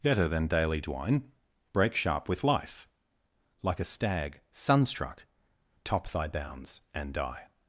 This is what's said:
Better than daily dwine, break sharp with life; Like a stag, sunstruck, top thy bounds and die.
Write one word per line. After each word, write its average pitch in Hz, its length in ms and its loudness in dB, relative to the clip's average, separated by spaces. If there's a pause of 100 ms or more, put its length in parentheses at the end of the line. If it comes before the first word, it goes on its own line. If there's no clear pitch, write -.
Better 110 260 4
than 80 200 2
daily 80 340 2
dwine, 82 500 -2 (420)
break 101 200 4
sharp 73 340 -2
with 92 160 -2
life; - 460 -2 (720)
Like 90 180 0
a 90 60 0
stag, 85 560 -2 (100)
sunstruck, - 760 2 (580)
top - 240 -2
thy 78 200 -2
bounds 69 520 -8 (140)
and 71 200 -6
die. 67 360 -6 (180)